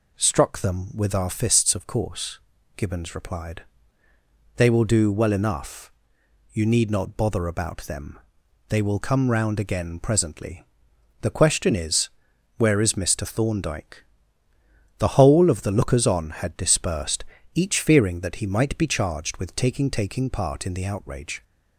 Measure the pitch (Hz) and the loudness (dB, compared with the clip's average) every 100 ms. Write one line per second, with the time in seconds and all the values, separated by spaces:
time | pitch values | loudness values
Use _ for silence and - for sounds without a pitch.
0 | _ _ - - 139 - 98 90 95 107 | _ _ 2 4 2 0 -4 -4 -8 -4
1 | 101 98 90 - 113 - - 90 - 120 | -2 0 -2 -4 2 4 4 -2 -2 -4
2 | 90 - - - _ _ _ - 92 90 | -4 -8 -12 -12 _ _ _ -8 -6 -4
3 | 82 92 - 87 82 85 - _ _ _ | -8 -10 -10 -10 -10 -14 -18 _ _ _
4 | _ _ _ _ _ - 120 117 107 113 | _ _ _ _ _ 4 4 6 4 4
5 | 107 101 110 101 107 98 - - - _ | 4 2 2 2 0 -2 -8 -18 -20 _
6 | _ _ _ _ _ 113 110 117 107 101 | _ _ _ _ _ -2 2 2 2 -2
7 | 95 - 110 101 85 85 85 80 - 76 | -4 -2 -2 0 -4 -4 -8 -8 -10 -10
8 | 76 - _ _ _ _ _ 110 101 101 | -10 -18 _ _ _ _ _ 0 0 -2
9 | - 135 131 113 110 104 101 92 85 85 | 0 2 2 2 0 -2 -2 -4 -4 -8
10 | - 110 80 - - 90 _ _ _ _ | -2 -2 -2 -8 -14 -14 _ _ _ _
11 | _ _ 127 - 151 - 202 104 80 - | _ _ -6 4 4 4 0 -2 0 -2
12 | - _ _ _ _ - 113 104 110 - | -2 _ _ _ _ 0 2 4 2 0
13 | 87 - 101 - 113 104 87 78 _ - | -2 -2 -2 -2 -2 -2 -4 -8 _ -20
14 | _ _ _ _ _ _ _ _ _ _ | _ _ _ _ _ _ _ _ _ _
15 | 107 - 135 151 180 110 107 104 127 123 | 0 8 8 8 6 2 0 0 2 2
16 | 117 90 78 - 92 - 90 - 92 78 | 2 0 -4 -8 -8 -6 0 0 0 -4
17 | 76 - - - - - 190 - - 156 | -4 -6 -8 -16 -6 -4 -2 0 6 6
18 | 95 87 95 - 104 104 143 - 160 - | 4 -2 -8 -6 -4 0 -2 -2 -2 0
19 | 95 76 - - 92 - 127 - 135 123 | -2 -4 -8 -8 -8 -2 -2 0 -2 -2
20 | 98 - 131 - 85 69 95 92 92 101 | -4 -4 -4 -4 -4 -6 -6 -6 -6 -6
21 | - 69 - - _ _ _ | -8 -12 -10 -14 _ _ _